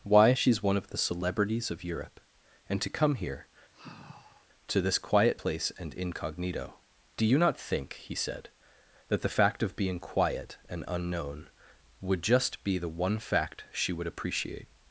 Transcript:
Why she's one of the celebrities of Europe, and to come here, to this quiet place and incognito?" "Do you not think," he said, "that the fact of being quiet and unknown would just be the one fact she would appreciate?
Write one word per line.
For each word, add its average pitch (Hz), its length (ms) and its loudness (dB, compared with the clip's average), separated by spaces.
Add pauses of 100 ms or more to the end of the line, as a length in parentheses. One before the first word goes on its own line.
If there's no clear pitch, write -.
Why 107 300 8
she's 123 320 4
one 98 140 4
of 95 120 -2
the - 80 -8
celebrities 101 720 -2
of 82 120 -6
Europe, 85 380 -8 (480)
and 101 120 -2
to - 80 -4
come 151 280 2
here, 85 320 -6 (1200)
to 98 120 2
this 92 160 0
quiet 107 420 2
place - 440 -4
and 80 160 -8
incognito?" 85 800 -6 (420)
"Do 113 80 0
you 120 140 4
not 165 200 2
think," - 360 -4
he - 200 -10
said, - 360 -6 (580)
"that 104 140 0
the 101 120 -2
fact 104 280 4
of 98 120 -4
being 92 240 -2
quiet 71 600 -2 (100)
and 87 180 -6
unknown 85 600 -4 (540)
would 92 200 0
just - 400 2
be 95 140 2
the 85 140 -2
one 90 280 0
fact - 540 -2
she - 180 -4
would 85 160 -2
appreciate? - 640 -6 (220)